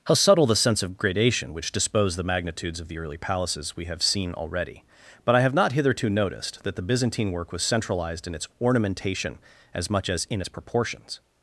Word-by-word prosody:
How 160 Hz, -, +5 dB
subtle 185 Hz, -6 st, +8 dB
the 110 Hz, -, +4 dB
sense 105 Hz, 0 st, +5 dB
of 95 Hz, -1 st, -7 dB
gradation 105 Hz, -2 st, +2 dB
which 80 Hz, -2 st, -5 dB
disposed 95 Hz, -1 st, +1 dB
the 95 Hz, -, -3 dB
magnitudes 90 Hz, -1 st, -3 dB
of 85 Hz, -, -12 dB
the 80 Hz, -, -11 dB
early 80 Hz, -2 st, -8 dB
palaces 85 Hz, -3 st, -3 dB
we 85 Hz, -, -7 dB
have 85 Hz, 0 st, -9 dB
seen 90 Hz, -4 st, +2 dB
already, 85 Hz, +1 st, -6 dB, 0.4 s
but 120 Hz, -, +6 dB
I 125 Hz, -, +7 dB
have 130 Hz, +1 st, +3 dB
not 125 Hz, -, +4 dB
hitherto 135 Hz, -5 st, +2 dB
noticed 100 Hz, -2 st, -2 dB
that -, -, -5 dB
the -, -, -6 dB
Byzantine 115 Hz, 0 st, 0 dB
work 85 Hz, -1 st, -7 dB
was 90 Hz, -, -6 dB
centralized 85 Hz, -6 st, -1 dB
in 90 Hz, -, -7 dB
its 80 Hz, -, -6 dB
ornamentation 100 Hz, -6 st, 0 dB, 0.4 s
as 90 Hz, +3 st, -3 dB
much 100 Hz, -1 st, 0 dB
as 85 Hz, -3 st, 0 dB
in -, -, -4 dB
its -, -, -5 dB
proportions. -, -, -4 dB
95 Hz, 205 wpm, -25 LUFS, 85-110 Hz, 0.4 s, subtle